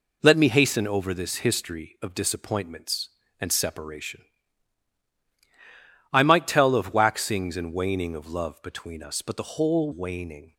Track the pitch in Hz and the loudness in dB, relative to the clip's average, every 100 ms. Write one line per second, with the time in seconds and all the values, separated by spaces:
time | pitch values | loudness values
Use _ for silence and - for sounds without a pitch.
0 | _ _ 147 156 147 123 135 120 104 101 | _ _ 6 8 6 4 2 0 0 -2
1 | 92 90 87 - 120 - - 82 80 _ | -2 -6 -6 -2 -2 -2 -6 -12 -12 _
2 | 101 90 98 - - 107 85 82 - - | -10 -4 -4 -4 -4 -4 -4 -12 -8 -8
3 | - _ _ _ 90 - 82 - 76 76 | -8 _ _ _ -4 -2 -4 -6 -12 -12
4 | - - _ _ _ _ _ _ _ _ | -12 -14 _ _ _ _ _ _ _ _
5 | _ _ _ _ _ _ - - - _ | _ _ _ _ _ _ -20 -20 -20 _
6 | _ 135 147 165 - 151 135 127 - 107 | _ 2 6 6 6 4 6 4 2 4
7 | 107 - - 101 92 87 85 85 92 95 | 4 2 -4 -2 -2 -6 -6 -4 -2 -2
8 | 87 80 78 85 80 73 - - 85 80 | -4 -6 -8 -6 -6 -8 -14 -14 -14 -14
9 | 73 - - 110 107 - 156 165 151 85 | -10 -10 -8 -8 -8 -2 0 0 -2 -4
10 | 90 90 87 73 80 | -6 -6 -8 -12 -18